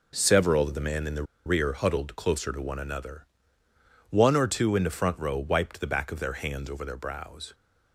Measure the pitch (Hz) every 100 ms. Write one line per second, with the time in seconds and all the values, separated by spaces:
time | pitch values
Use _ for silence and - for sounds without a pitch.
0 | _ - - 98 90 76 73 73 73 76
1 | 76 73 73 _ 80 85 73 69 98 71
2 | 71 - 92 78 69 69 67 69 71 71
3 | 67 71 _ _ _ _ _ _ _ _
4 | _ 101 120 147 127 - 117 101 85 -
5 | 92 87 78 69 73 85 85 - 76 69
6 | 69 71 67 67 78 69 69 69 69 62
7 | 69 71 - - - - _ _ _